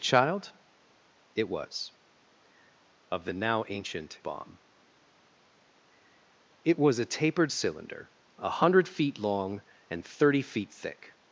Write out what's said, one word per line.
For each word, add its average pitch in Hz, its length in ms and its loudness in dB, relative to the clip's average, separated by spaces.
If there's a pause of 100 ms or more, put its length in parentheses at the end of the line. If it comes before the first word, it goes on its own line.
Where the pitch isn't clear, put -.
Child, 151 520 2 (800)
it 110 120 0
was, - 460 -8 (1160)
of 90 120 -6
the 90 100 -6
now 110 360 -2
ancient 92 540 -10
Bomb. - 360 -10 (2000)
It 165 160 2
was 143 200 6
a 117 60 0
tapered 156 460 0
cylinder, - 640 -6 (260)
a 98 120 -6
hundred 180 400 4
feet 143 300 -2
long 101 440 -2 (260)
and 85 160 -8
thirty 139 360 4
feet 110 320 -6
thick. - 420 -14 (160)